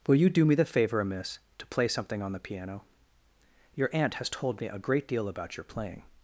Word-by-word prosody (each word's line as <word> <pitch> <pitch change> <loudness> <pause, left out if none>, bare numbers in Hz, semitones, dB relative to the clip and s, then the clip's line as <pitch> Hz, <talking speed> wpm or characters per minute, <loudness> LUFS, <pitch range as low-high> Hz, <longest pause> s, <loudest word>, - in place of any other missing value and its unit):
Will 140 - +8
you 175 +7 +7
do 165 -2 +6
me 150 -1 +7
the 165 - +5
favor, 110 -5 +2
Miss, 95 -1 -5 0.2
to - - -10
play - - +2
something 105 -2 -3
on 95 - -5
the 95 - -6
piano? 95 0 -10 0.9
Your 135 -2 0
aunt 155 -2 +2
has - - -3
told 125 -7 -3
me - - -4
a 105 - -9
great 135 +8 0
deal 115 -6 -2
about 100 - -8
your - - -9
playing. - - -9
115 Hz, 230 wpm, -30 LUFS, 100-140 Hz, 0.9 s, Will